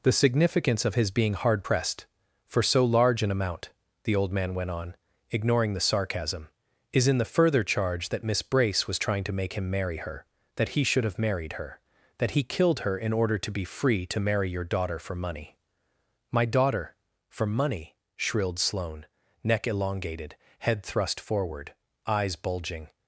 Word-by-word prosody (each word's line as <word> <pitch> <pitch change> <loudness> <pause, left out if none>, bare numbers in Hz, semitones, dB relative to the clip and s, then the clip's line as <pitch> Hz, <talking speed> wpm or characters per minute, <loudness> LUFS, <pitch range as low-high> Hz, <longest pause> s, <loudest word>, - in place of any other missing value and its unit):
"The 130 - +6
significance 140 -2 +4
of 120 -5 0
his 115 -5 +2
being 110 0 +2
hard 110 -1 +1
pressed, - - -1 0.4
for - - +1
so 130 -1 +5
large 120 -1 +5
an 100 - +1
amount," 95 -4 -4 0.3
the 110 - +1
old 100 -2 +1
man 95 -2 -1
went 90 0 -3
on, 85 0 -7 0.4
ignoring 115 -1 +2
the 95 - -5
sarcasm, 90 -6 0 0.4
"is 130 0 +5
in 135 -2 +4
the 115 - +2
further 150 -2 +4
charge 90 -2 -1
that - - -3
Miss 110 -3 +1
Brace 120 -4 +2
was 95 - -1
trying 100 -2 -1
to 100 - -4
make 95 -1 -3
him 95 -3 -4
marry 95 -3 -2
her, - - -9 0.3
that - - 0
he 145 - +1
should 130 +1 +3
have 110 -5 -3
married 100 -8 -2
her, - - -10 0.4
that - - 0
he 145 - +2
killed 170 +2 +2
her 95 -1 -1
in 110 +3 -2
order 110 -1 +2
to 100 - -5
be 100 -2 -4
free 100 0 0
to 110 - -2
marry 100 -1 +1
your 90 -1 -4
daughter 90 -1 -2
for 95 - -8
money." 85 -5 -8 0.7
"My 120 0 +3
daughter! 130 +4 +1 0.3
For 110 - -3
money!" 110 - -2 0.2
shrilled 95 -5 -1
Sloane, 80 -7 -1 0.4
neck 115 0 +1
elongated, 95 -7 -4 0.2
head 110 -4 0
thrust - - -1
forward, 90 -9 -4 0.3
eyes 105 -4 0
bulging. 85 -3 -5
100 Hz, 180 wpm, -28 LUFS, 90-115 Hz, 0.7 s, The